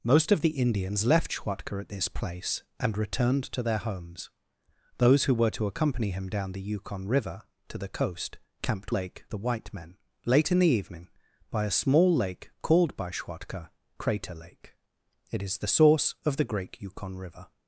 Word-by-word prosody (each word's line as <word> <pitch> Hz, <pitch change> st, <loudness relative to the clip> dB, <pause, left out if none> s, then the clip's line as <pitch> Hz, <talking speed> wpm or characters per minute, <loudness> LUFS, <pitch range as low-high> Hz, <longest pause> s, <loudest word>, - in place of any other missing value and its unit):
Most 155 Hz, -, +5 dB
of 200 Hz, -, +5 dB
the 155 Hz, -2 st, +1 dB
Indians 105 Hz, -4 st, +1 dB
left 160 Hz, +6 st, +4 dB
Schwatka 100 Hz, 0 st, -5 dB
at 100 Hz, -, -10 dB
this 100 Hz, -2 st, -1 dB
place 90 Hz, -4 st, -4 dB, 0.2 s
and 105 Hz, -2 st, -1 dB
returned 125 Hz, +5 st, +1 dB
to 125 Hz, -, -4 dB
their 115 Hz, -2 st, 0 dB
homes. 90 Hz, -7 st, -7 dB, 0.7 s
Those 130 Hz, +3 st, +6 dB
who 130 Hz, -, +3 dB
were 115 Hz, -1 st, +3 dB
to 105 Hz, -, -2 dB
accompany 125 Hz, -3 st, -1 dB
him 95 Hz, 0 st, -5 dB
down 95 Hz, -1 st, -4 dB
the 95 Hz, -, -7 dB
Yukon 100 Hz, -1 st, -6 dB
river 120 Hz, -3 st, -1 dB, 0.2 s
to -, -, -8 dB
the -, -, -7 dB
coast -, -, -4 dB, 0.2 s
camped 105 Hz, +3 st, -2 dB
lake 95 Hz, -6 st, -4 dB
the 105 Hz, -2 st, -7 dB
white 120 Hz, -2 st, -3 dB
men, 90 Hz, 0 st, -12 dB, 0.3 s
late 145 Hz, +7 st, +4 dB
in 180 Hz, 0 st, +4 dB
the 170 Hz, -6 st, +6 dB
evening, 90 Hz, -5 st, -5 dB, 0.4 s
by 105 Hz, -1 st, -1 dB
a 100 Hz, -, +3 dB
small 170 Hz, +6 st, +5 dB
lake 95 Hz, -, -2 dB
called 165 Hz, 0 st, +4 dB
by 90 Hz, -3 st, -5 dB
Schwatka, 90 Hz, 0 st, -8 dB, 0.3 s
Crater 105 Hz, -4 st, -3 dB
lake. 85 Hz, +1 st, -18 dB, 0.5 s
It -, -, -4 dB
is 100 Hz, +1 st, -2 dB
the 105 Hz, -, -5 dB
source 155 Hz, +6 st, +6 dB
of 150 Hz, -3 st, 0 dB
the 150 Hz, -, +2 dB
great 95 Hz, -4 st, -6 dB
Yukon 95 Hz, -1 st, -9 dB
river. 90 Hz, 0 st, -12 dB
105 Hz, 185 wpm, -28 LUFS, 95-130 Hz, 0.7 s, Those